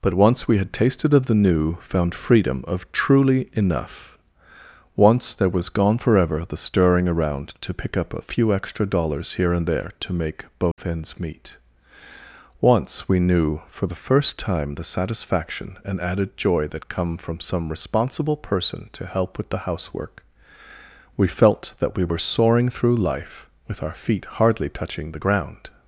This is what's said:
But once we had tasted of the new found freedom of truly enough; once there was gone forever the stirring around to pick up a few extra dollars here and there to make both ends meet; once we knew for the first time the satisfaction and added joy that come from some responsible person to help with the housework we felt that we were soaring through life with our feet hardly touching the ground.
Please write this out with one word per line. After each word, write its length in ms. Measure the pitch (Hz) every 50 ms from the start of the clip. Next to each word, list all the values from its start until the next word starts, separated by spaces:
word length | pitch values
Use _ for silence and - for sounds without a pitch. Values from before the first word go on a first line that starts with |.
But 140 | - 98 90
once 320 | 92 101 113 127 - -
we 100 | - 117
had 160 | 98 95 - -
tasted 400 | - 117 131 - - - 151 147
of 140 | 139 131
the 80 | - 113
new 400 | 107 101 95 85 78 78 80 85
found 400 | - - - - 92 87 87 -
freedom 500 | - - - 123 113 95 64 65 65 65
of 240 | - 90 90 - _
truly 600 | - - - - 135 139 139 135 131 131 127 - -
enough; 640 | 110 101 92 80 60 - - - - - - - _ _ _ _ _ _ _ - - - - - - _ _ _
once 400 | - 104 107 117 123 - - -
there 180 | - 101 92 90
was 160 | 90 85 -
gone 300 | _ 101 98 101 110 117
forever 440 | - 123 110 98 87 76 78 78 85
the 140 | - -
stirring 500 | 87 - - - 98 90 90 90 90 90
around 420 | 90 82 82 80 76 71 69 73 - - _
to 120 | - - 90
pick 220 | - - - -
up 160 | 98 85 -
a 120 | - - -
few 280 | - - - 117 110
extra 360 | 101 95 - - - - 107
dollars 460 | 98 - 87 82 78 73 71 82 - -
here 200 | - 92 87 87
and 140 | 87 85
there 240 | 82 80 62 50 - - _
to 140 | - - 90
make 320 | 85 82 80 - - - - _
both 300 | _ 95 85 82 - -
ends 320 | 90 82 82 78 - - -
meet; 380 | 87 80 76 _ _ - - _ _ _ _ _ _ _ - - - - - - - - - - - - _ -
once 460 | - 123 123 110 - - - - -
we 120 | - 98 90
knew 420 | 90 90 90 87 80 76 78 76 -
for 180 | - - - 101
the 160 | 87 87 -
first 380 | - - 127 143 143 - - -
time 340 | - - 92 80 73 71 71
the 100 | 80 82
satisfaction 920 | - - 92 92 101 110 - - - 95 85 80 - - - - - 95 - -
and 160 | 101 95 82
added 340 | 85 90 92 98 98 95 _
joy 320 | - - 101 87 80 76
that 220 | 73 - 80 - _
come 260 | - - 90 85 85
from 240 | 85 - - 82 82
some 300 | - - - 87 85 78
responsible 680 | 80 - - - - 107 120 135 - - 147 151 151
person 520 | - - - - 92 - - - 82 - - -
to 120 | - 92
help 320 | 90 - 95 92 - _
with 120 | - - _
the 200 | - 95 - 95
housework 560 | 85 82 - - - - 76 - _ - _ _ _ _ _ - - - - - - - - - - - - _ _
we 120 | - 101
felt 480 | 92 - - 117 107 - - - - -
that 180 | _ - - -
we 100 | - 90
were 120 | 82 85
soaring 520 | 85 - - - - 113 113 117 120 123 123
through 260 | - - - 120 120
life 520 | 117 95 80 67 71 - - - - - _ _ _ _
with 160 | - 104 - -
our 100 | 80 -
feet 320 | - - - 113 87 - - - -
hardly 280 | 113 113 110 - 78 73
touching 420 | - - 92 - - - 76 80
the 80 | 78
ground. 540 | 78 - 95 104 98 73 60 - - - - - - _